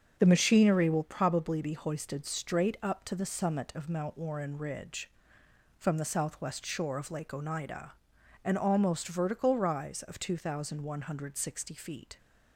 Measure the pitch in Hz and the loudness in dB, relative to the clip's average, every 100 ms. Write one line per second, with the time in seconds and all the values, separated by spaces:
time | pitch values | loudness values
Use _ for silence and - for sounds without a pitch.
0 | _ _ 185 180 - 220 214 185 165 160 | _ _ 8 8 8 8 8 6 4 2
1 | 160 - 185 165 160 160 151 156 160 151 | -2 0 2 2 0 -4 -4 -4 -4 -4
2 | - 143 - - - 175 196 220 202 - | -4 -6 -6 -8 0 2 2 0 -4 -4
3 | - 180 196 - 180 151 123 - 147 165 | -6 -6 -4 0 0 0 -4 -8 -6 -4
4 | 151 - 160 147 143 143 151 131 170 - | -4 -6 -6 -4 -6 -6 -6 -6 -8 -12
5 | - _ _ - - _ _ _ 190 156 | -12 _ _ -20 -20 _ _ _ 0 2
6 | 151 180 151 - 139 - - - 156 131 | 0 0 -2 -4 -8 -6 -8 -4 -2 -4
7 | 147 156 - 139 151 160 143 - - - | -6 -8 -8 -8 -6 -6 -6 -10 -12 -20
8 | _ _ - - 190 190 196 202 196 165 | _ _ -20 -8 -2 0 4 4 4 0
9 | - 170 185 220 254 254 185 147 147 - | -4 0 0 2 2 4 0 -2 -6 -10
10 | - - - 170 170 147 147 151 143 147 | -12 -10 -4 -4 -4 -6 -6 -8 -6 -8
11 | 143 147 139 139 - - - 160 - 139 | -6 -8 -8 -6 -8 -8 -12 -12 -12 -12
12 | - - _ _ _ | -14 -20 _ _ _